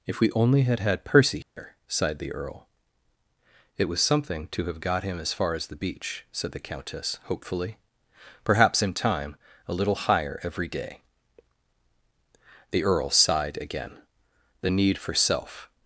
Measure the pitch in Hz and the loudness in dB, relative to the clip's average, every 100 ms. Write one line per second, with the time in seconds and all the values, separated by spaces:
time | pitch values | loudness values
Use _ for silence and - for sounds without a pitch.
0 | - - 113 - 120 139 123 117 101 95 | -6 2 2 6 6 6 4 2 0 -2
1 | - 143 135 - - - - _ _ - | 6 6 6 0 -10 -16 -18 _ _ -2
2 | 78 73 71 67 71 - _ _ _ _ | -2 -2 -6 -6 -8 -10 _ _ _ _
3 | _ _ _ _ _ _ _ - 92 87 | _ _ _ _ _ _ _ -2 -2 0
4 | - 151 139 82 76 - 87 80 92 92 | 2 0 0 -8 -6 -4 -4 -4 -2 -2
5 | 98 90 76 - 90 82 - 73 95 - | -2 -4 -6 -2 -2 -2 -6 -6 -6 -6
6 | - - - - - - - 71 - 73 | -10 -12 -12 -8 -8 -8 -10 -12 -10 -8
7 | - - - 90 - 90 92 - _ _ | -8 -10 -6 -8 -4 -4 -4 -8 _ _
8 | _ _ - - - 107 113 - 98 87 | _ _ -20 -8 0 6 6 4 -2 0
9 | 117 82 73 - _ - - 90 101 98 | 0 0 -4 -10 _ -16 -6 0 0 0
10 | - 95 73 - 87 87 85 73 - - | 2 2 2 -6 -6 -6 -6 -6 -8 -14
11 | _ _ _ - _ _ _ _ _ _ | _ _ _ -20 _ _ _ _ _ _
12 | _ _ _ _ - - _ 92 90 85 | _ _ _ _ -20 -20 _ 0 2 2
13 | 69 - - 80 73 - - 73 - - | 2 2 4 2 -2 -6 -8 -8 -8 -14
14 | _ _ _ _ _ _ 95 95 98 92 | _ _ _ _ _ _ 0 2 2 2
15 | - 80 - 76 - - - _ | -2 0 2 0 -2 -18 -20 _